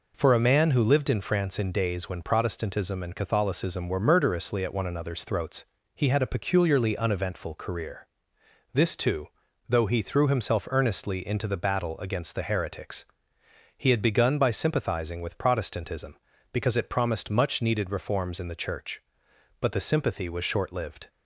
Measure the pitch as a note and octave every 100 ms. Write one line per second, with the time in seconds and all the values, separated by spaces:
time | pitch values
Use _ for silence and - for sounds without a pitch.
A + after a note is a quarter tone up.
0 | _ - C#3 A#2+ A#2+ C#3 D#3+ B2+ A2 D3+
1 | C#3+ A2 - G#2 G2 - F#2+ F#2+ F#2 F2+
2 | - F2+ - A2+ A#2 - G#2 G#2 F#2 F#2+
3 | F2 - G2 G#2+ G#2 F2+ F#2+ F2+ F2 F#2
4 | A2+ F3 C#3 F2 - G2+ F#2 F#2+ F#2 F2
5 | E2+ E2+ - F#2+ E2 - - _ _ -
6 | C3+ C#3 C3 - - F3+ E3+ C#3 A2+ -
7 | A2+ G2 F#2 F2 E2+ D#2 - F2 D#2 C#2+
8 | - _ _ _ _ _ _ B2+ E3 -
9 | B2 D#2+ D2 _ _ _ - A#2+ G#2 A#2
10 | - C#3+ D3 C3+ - A2 - C3 B2+ -
11 | - F#2+ F2+ G#2 G2+ F#2+ G2 G2 F2 D#2+
12 | F#2+ F#2 F2 - F2 G2+ E2 - - -
13 | - _ _ _ _ _ _ _ C3 A#2
14 | A2 G#2 A#2+ C#3+ C3 - D#3+ C#3 - E2+
15 | D#2+ E2+ E2+ - B2+ A#2+ F#2+ F2+ D#2+ D#2+
16 | D2 - _ _ _ B2 B2+ A2+ - -
17 | A#2+ A2 - G#2+ C3+ - A#2 G#2+ F#2+ F#2+
18 | - G2 F2+ F2 F2 E2+ - D#2+ - -
19 | _ _ _ _ _ _ A#2+ G2+ - D#3
20 | B2+ - F2+ E2+ - G#2+ F#2 F2+ D#2 -
21 | - _